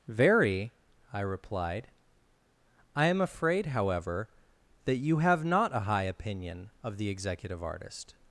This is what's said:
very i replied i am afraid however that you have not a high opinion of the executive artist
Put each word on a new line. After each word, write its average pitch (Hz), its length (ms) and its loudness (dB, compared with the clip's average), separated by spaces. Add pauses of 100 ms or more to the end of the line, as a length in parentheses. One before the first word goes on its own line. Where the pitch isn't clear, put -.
very 117 640 4 (400)
i 101 60 -4
replied 95 680 -4 (1080)
i 147 100 4
am 185 160 4
afraid 180 460 0
however 95 640 0 (560)
that 131 120 2
you 151 200 2
have 165 280 4
not 180 300 0
a 101 100 -2
high 101 200 2
opinion 92 680 -8 (120)
of 104 140 -6
the 104 120 -2
executive 95 520 -6
artist - 540 -10 (160)